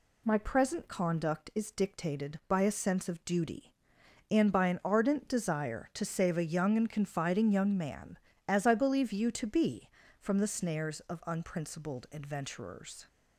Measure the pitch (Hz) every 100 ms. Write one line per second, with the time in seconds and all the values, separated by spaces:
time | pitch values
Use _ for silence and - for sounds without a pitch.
0 | _ _ 220 214 - 262 262 339 - -
1 | 170 165 160 156 - 214 208 - 190 -
2 | 165 143 143 156 _ 190 202 - 202 185
3 | - 170 - 175 165 - _ _ _ _
4 | - - _ 214 208 190 180 180 180 214
5 | 233 294 - 247 196 151 139 113 - -
6 | 208 - 185 165 165 175 190 220 226 -
7 | 202 - 165 185 226 196 196 196 151 -
8 | - - _ _ - 196 240 226 269 269
9 | 254 202 233 - 214 330 240 110 - _
10 | - _ - 196 208 - 175 156 156 151
11 | - 170 - 165 - 175 151 - 151 127
12 | - 151 143 143 135 - 98 - - -
13 | - _ _